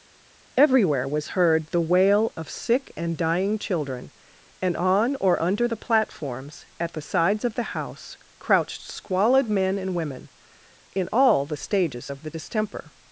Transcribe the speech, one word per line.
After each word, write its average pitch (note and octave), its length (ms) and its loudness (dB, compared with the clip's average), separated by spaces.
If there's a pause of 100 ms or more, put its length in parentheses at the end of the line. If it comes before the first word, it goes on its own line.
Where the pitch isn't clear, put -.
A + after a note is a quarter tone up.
(560)
Everywhere G3 520 4
was D3+ 260 -4
heard E3 320 4
the F3 140 0
wail F#3+ 560 4
of D#3+ 120 -8
sick - 480 -2
and E3 200 -2
dying F3+ 420 0
children; C#3+ 540 -4 (500)
and F#3 140 0
on G3+ 400 0
or F3+ 260 0
under G3+ 240 0
the A3+ 160 -4
platforms C#3+ 880 -4 (120)
at E3+ 140 -4
the D#3 80 -6
sides F#3 420 0
of A#3 120 -4
the - 180 -6
house C#3 460 -8 (200)
crouched - 480 0
squalid A3+ 600 0
men G3 300 0
and F#3 160 -4
women, C#3+ 340 -4 (680)
in F#3 160 0
all G#3 360 4
the D3+ 100 -4
stages E3 540 -2
of C#3 160 -8
the D#3 80 -6
distemper. - 640 -6 (180)